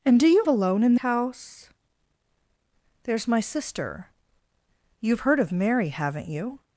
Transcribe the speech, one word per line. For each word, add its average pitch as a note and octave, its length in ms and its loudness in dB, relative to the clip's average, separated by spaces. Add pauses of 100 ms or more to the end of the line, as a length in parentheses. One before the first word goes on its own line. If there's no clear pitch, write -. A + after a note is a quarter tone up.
"And A#3+ 140 6
do D4 80 6
you F#4+ 200 6
alone G#3 360 2
in A#3+ 140 4
house?" B3 720 -4 (1400)
"There's A3+ 220 -4
my A#3 140 2
sister. F3+ 640 -8 (960)
You've A3+ 200 -2
heard C#4+ 180 2
of G3+ 120 -2
Mary; G3 380 -2
haven't D3 400 -6
you?" G3+ 300 -10 (180)